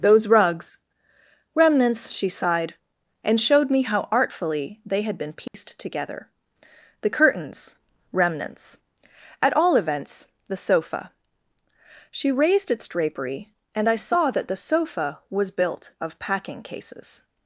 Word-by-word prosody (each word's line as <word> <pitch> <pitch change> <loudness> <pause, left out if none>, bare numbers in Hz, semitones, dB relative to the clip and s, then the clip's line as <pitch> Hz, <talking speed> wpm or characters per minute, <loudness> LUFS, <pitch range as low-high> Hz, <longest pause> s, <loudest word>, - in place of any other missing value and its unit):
"Those 215 +1 +7
rugs" 180 -6 +4 0.8
"Remnants," 270 -8 +5
she 195 - -2
sighed, 170 -2 0 0.5
and 225 +1 +3
showed 285 +5 +6
me 265 -1 +3
how 210 -4 -1
artfully 200 - -1
they 195 +1 -1
had 210 -2 -3
been 150 -3 -7
pieced 155 - -8
together. - - -7 0.7
"The 425 - 0
curtains" 310 0 +2 0.4
"Remnants." 175 -5 -1 0.6
"At - - +4
all 345 +3 +5
events 145 -3 0 0.2
the 195 - -5
sofa" - - 0 1.0
She 280 - 0
raised 345 +8 +3
its 230 -2 -2
drapery, 155 +3 -4 0.2
and 215 +1 0
I 225 - +5
saw 305 +6 +2
that - - -3
the 190 - -3
sofa 310 - -1
was 195 0 -1
built 180 -3 -3
of 165 0 -7
packing 195 -1 -5
cases. - - -3
210 Hz, 130 wpm, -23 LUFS, 175-270 Hz, 1.0 s, Those